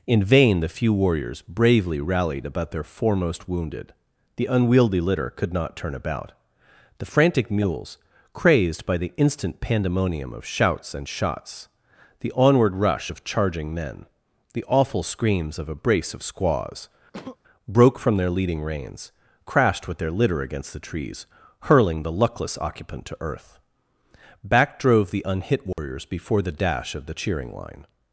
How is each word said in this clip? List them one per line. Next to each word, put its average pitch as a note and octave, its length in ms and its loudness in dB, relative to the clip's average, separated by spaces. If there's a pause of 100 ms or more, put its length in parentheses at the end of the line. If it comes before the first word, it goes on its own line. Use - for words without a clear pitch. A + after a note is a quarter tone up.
In A2 160 4
vain A2 380 6
the E2 80 0
few A2+ 240 0
warriors E2+ 500 0
bravely F#2 560 2
rallied D#2+ 460 -2
about E2 260 -4
their D#2 120 -6
foremost F#2 640 -2
wounded; E2 460 -6 (420)
the B2 120 -2
unwieldy B2 520 4
litter E2 300 -2
could E2+ 240 -6
not E2 240 -4
turn D#2 160 -6
about; C#2 380 -6 (680)
the - 80 -8
frantic D3+ 460 2
mules, F#2+ 480 -2 (340)
crazed G2+ 500 2
by F#2 140 -2
the E2+ 200 -4
instant C#3+ 440 0
pandemonium F2+ 720 -2
of A1+ 100 -12
shouts - 520 -2
and C#2+ 120 -8
shots, - 600 -6 (540)
the A#2 100 -4
onward B2+ 460 4
rush F#2 340 0
of - 160 -12
charging E2 500 -2
men, B1 300 -8 (480)
the A#2+ 160 -6
awful B2+ 340 2
screams F2 560 -2
of D2+ 80 -8
a D#2 80 -8
brace F2+ 380 0
of - 100 -14
squaws, - 640 -4 (800)
broke A#2+ 320 6
from A2 160 2
their F2+ 140 2
leading F2 340 -2
reins; C#2 480 -10 (340)
crashed B2 400 0
with E2+ 120 -8
their D#2+ 140 -4
litter F2+ 300 0
against C2+ 320 -10
the D2 60 -12
trees, - 480 -10 (320)
hurling F#2 420 4
the D#2+ 100 -4
luckless F2 460 -2
occupant - 480 -8
to - 140 -12
earth. - 400 -10 (840)
Back A#2+ 380 2
drove A2+ 320 4
the G2+ 160 -4
unhit F#2+ 360 -2
warriors C#2+ 420 -8
before G2+ 360 -2
the F2 100 -4
dash D2+ 440 -4
of C#2 100 -10
the D#2 80 -10
cheering C2+ 400 -6
line. G1+ 320 -14 (260)